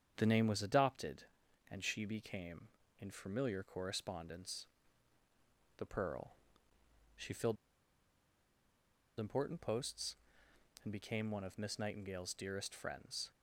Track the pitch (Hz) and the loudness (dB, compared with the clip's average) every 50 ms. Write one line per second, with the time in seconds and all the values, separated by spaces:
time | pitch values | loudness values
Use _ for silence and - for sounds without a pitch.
0 | _ _ _ - 110 110 113 113 113 110 104 95 104 98 135 139 139 127 - - | _ _ _ 4 8 8 10 8 8 6 6 2 2 6 8 8 8 6 4 -2
1 | - 78 67 - - - - _ _ _ - _ _ - 104 98 90 - - 110 | -6 -6 -6 -8 -14 -20 -20 _ _ _ -20 _ _ -8 -8 -2 -2 -2 0 0
2 | 107 101 110 107 - - - 98 87 85 82 82 107 110 - _ - _ _ - | -2 -2 -2 -4 -4 -4 -6 -6 -6 -6 -8 -10 -12 -16 -20 _ -20 _ _ -8
3 | 101 98 - - - 98 98 123 139 127 98 95 - - - 92 92 95 95 - | -8 -8 -8 -6 -6 -2 0 0 2 2 0 -2 -4 -4 -4 -4 -2 0 -2 -2
4 | - - 92 85 82 82 80 92 92 - - - - - _ _ _ - _ _ | -2 -2 -4 -4 -6 -6 -8 -8 -6 -6 -8 -8 -8 -14 _ _ _ -20 _ _
5 | _ _ _ _ _ _ _ _ - _ _ _ _ _ - - - - - 113 | _ _ _ _ _ _ _ _ -20 _ _ _ _ _ -10 -10 -8 -2 0 0
6 | 95 82 67 58 - - - - - - - - _ _ - - - - - - | 0 0 0 -4 -6 -8 -14 -20 -20 -20 -20 -20 _ _ -20 -20 -20 -20 -20 -20
7 | - - - - - - 117 - - 117 110 - _ _ _ _ _ _ _ _ | -20 -20 -14 -12 -8 -6 -4 0 2 2 2 0 _ _ _ _ _ _ _ _
8 | _ _ _ _ _ _ _ _ _ _ _ _ _ _ _ _ _ _ _ _ | _ _ _ _ _ _ _ _ _ _ _ _ _ _ _ _ _ _ _ _
9 | _ _ _ - 107 98 - 127 139 - 165 170 - - 110 120 147 - - - | _ _ _ -4 -4 2 2 0 2 2 -4 -4 0 0 0 2 0 -4 -4 -4
10 | - - - - - - - - - - - - - - _ - - 110 101 104 | -6 -6 -6 -8 -20 -20 -20 -20 -20 -20 -20 -20 -20 -20 _ -8 -6 -6 -4 -4
11 | - - 117 110 107 110 107 101 95 95 - - 107 101 - - 107 107 101 107 | -4 -2 0 0 0 0 0 -2 -2 -4 -4 -4 -2 -2 0 0 0 -2 -2 -4
12 | 98 98 95 90 90 87 - - - 98 98 98 95 - - - - - 69 65 | -6 -6 -4 -4 -4 -6 -6 -4 -4 -4 -2 -2 -4 -6 -8 -6 -6 -6 -6 -6
13 | - - - - - - _ _ | -10 -8 -6 -6 -6 -8 _ _